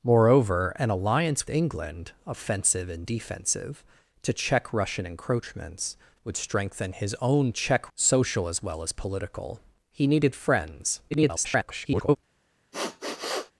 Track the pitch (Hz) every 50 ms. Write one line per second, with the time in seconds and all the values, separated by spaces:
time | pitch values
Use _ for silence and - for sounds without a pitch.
0 | - 120 120 113 113 113 127 139 120 98 90 87 92 90 - - 139 110 101 92
1 | 95 104 117 147 170 160 143 - - - - 156 170 151 - - 78 78 78 85
2 | 87 - - _ _ 175 123 - - - 107 95 - - - 92 90 90 85 82
3 | 85 - 117 113 - - 95 92 98 - - - - - 143 - _ _ - _
4 | _ _ _ _ - - 123 - - - 139 123 - - - 110 98 - - -
5 | 92 85 85 82 - - 127 120 - - - - 80 78 80 - - - - _
6 | - _ _ _ _ 117 95 - - - - 104 98 95 - - 107 95 95 -
7 | 107 101 104 - 127 123 139 147 139 120 110 - - - 135 120 - - _ -
8 | - - 131 131 123 - - 113 87 85 85 - - 92 80 80 82 - - -
9 | - 98 98 95 98 - - - - - - - _ - _ _ _ _ _ -
10 | 143 139 147 156 147 135 - - - - 135 101 76 78 76 - - - - -
11 | - _ 147 147 156 143 - - - - - 120 - - - - - - 131 -
12 | - - 147 - _ _ _ _ _ _ _ _ _ _ - - - - - _
13 | - - - - - - - - - - _